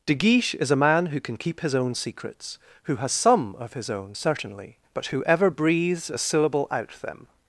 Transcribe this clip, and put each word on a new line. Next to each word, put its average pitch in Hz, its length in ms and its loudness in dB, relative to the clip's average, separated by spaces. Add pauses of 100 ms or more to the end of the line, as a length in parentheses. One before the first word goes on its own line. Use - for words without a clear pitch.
De 151 80 4
Guiche 226 400 2
is 135 160 -2
a 143 40 6
man 156 320 4
who 147 120 -4
can 117 180 -8
keep - 240 -6
his 139 140 -2
own 127 180 0
secrets, - 640 -10 (260)
who 147 140 -2
has 127 140 -4
some 175 480 4
of 117 140 -10
his 120 160 -8
own 101 260 -6
certainly, 101 680 -6 (160)
but - 140 -6
who 135 160 -2
ever 170 260 4
breathes 170 640 0
a - 80 -6
syllable 151 520 0
out 117 200 -4 (100)
them. - 280 -4 (200)